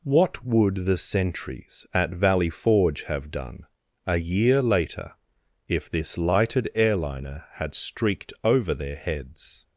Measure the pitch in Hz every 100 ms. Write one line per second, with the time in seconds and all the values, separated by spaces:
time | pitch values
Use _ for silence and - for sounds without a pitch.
0 | 139 143 185 - 123 113 101 95 90 92
1 | - 98 92 - - 64 - - - 92
2 | 87 87 98 95 85 - 117 107 87 71
3 | - 73 73 71 62 - - _ _ _
4 | - 87 85 95 117 135 123 98 78 -
5 | - _ _ _ _ _ _ 85 - 82
6 | 80 - 85 95 113 131 107 110 110 101
7 | 76 67 69 71 - - 76 - - -
8 | 110 98 - - 110 127 90 71 71 71
9 | - 76 65 - - - _